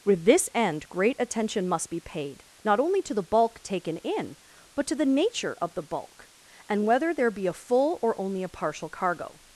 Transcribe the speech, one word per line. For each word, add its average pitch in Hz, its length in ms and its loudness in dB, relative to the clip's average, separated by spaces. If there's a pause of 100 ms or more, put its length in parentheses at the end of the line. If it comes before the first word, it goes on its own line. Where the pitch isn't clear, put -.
With 185 220 2
this 277 300 6
end, 180 340 0
great 202 300 0
attention 220 500 -2
must 170 200 -2
be 170 100 -6
paid, 143 440 -10 (200)
not 208 160 4
only 359 240 2
to - 100 -8
the 214 80 0
bulk 226 400 2
taken 170 360 -6
in, 285 380 -4 (380)
but 285 140 -2
to 311 80 -2
the 294 100 0
nature 269 560 0
of 170 140 -4
the 175 80 -6
bulk, - 460 -10 (380)
and 208 200 0
whether 269 260 4
there 254 160 0
be 196 160 -4
a 175 80 0
full 277 480 0
or 226 180 0
only 190 220 -4
a 185 80 -6
partial 160 400 -6
cargo. 165 520 -4 (140)